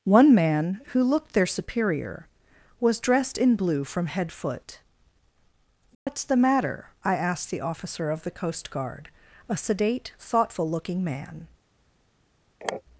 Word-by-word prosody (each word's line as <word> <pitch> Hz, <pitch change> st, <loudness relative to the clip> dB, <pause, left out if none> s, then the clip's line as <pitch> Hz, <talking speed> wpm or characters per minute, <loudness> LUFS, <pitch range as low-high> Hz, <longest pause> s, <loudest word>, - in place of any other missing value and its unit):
One 235 Hz, +8 st, +9 dB
man, 165 Hz, 0 st, +3 dB
who 255 Hz, 0 st, +2 dB
looked 305 Hz, +5 st, +1 dB
their 205 Hz, -4 st, +5 dB
superior, 200 Hz, -, -3 dB, 0.5 s
was 230 Hz, -2 st, +3 dB
dressed 260 Hz, +2 st, +2 dB
in 245 Hz, -1 st, +5 dB
blue 165 Hz, -8 st, 0 dB
from 175 Hz, +5 st, -3 dB
head 170 Hz, +1 st, -4 dB
foot. -, -, -8 dB, 1.1 s
"What's 275 Hz, 0 st, -7 dB
the 270 Hz, -3 st, +2 dB
matter?" 260 Hz, +1 st, +3 dB, 0.2 s
I 190 Hz, -1 st, +2 dB
asked 180 Hz, 0 st, -2 dB
the -, -, -4 dB
officer 165 Hz, -1 st, -5 dB
of 155 Hz, +1 st, -4 dB
the 175 Hz, -, -6 dB
coast 165 Hz, -2 st, -6 dB
guard, 135 Hz, +2 st, -8 dB, 0.4 s
a 215 Hz, -, -1 dB
sedate, 220 Hz, +5 st, -1 dB
thoughtful 220 Hz, -8 st, 0 dB
looking 175 Hz, +3 st, -3 dB
man. 160 Hz, +2 st, -8 dB
185 Hz, 135 wpm, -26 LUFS, 165-240 Hz, 1.1 s, One